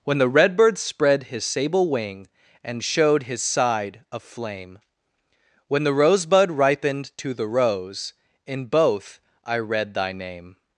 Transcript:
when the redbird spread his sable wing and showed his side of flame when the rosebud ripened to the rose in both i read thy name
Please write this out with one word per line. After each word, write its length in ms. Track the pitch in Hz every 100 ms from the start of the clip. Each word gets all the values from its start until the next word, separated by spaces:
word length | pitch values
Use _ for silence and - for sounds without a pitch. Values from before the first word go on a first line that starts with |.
when 140 | - 143
the 120 | 127
redbird 500 | 139 190 180 226 185
spread 460 | - - 143 139
his 200 | 123 123
sable 440 | - 139 147 185 180
wing 380 | 131 104 98 98 _ _ _
and 200 | 120 120
showed 400 | - - 151 147
his 180 | 127 120
side 600 | - - 123 110 104 98 _
of 120 | 113
flame 560 | - - 113 98 92 92 _ _ _ _ _ _ _ _ _
when 160 | 143
the 100 | 147
rosebud 600 | 139 151 196 160 190 190
ripened 580 | 143 139 143 147 139 135 -
to 160 | 139
the 140 | 117 107
rose 640 | 123 120 98 92 98 - _ _ _ -
in 200 | 135 123
both 520 | 156 156 104 - - _ _
i 140 | 113 117
read 360 | 110 110 104
thy 180 | 98 95
name 420 | 95 92 87 90 95 _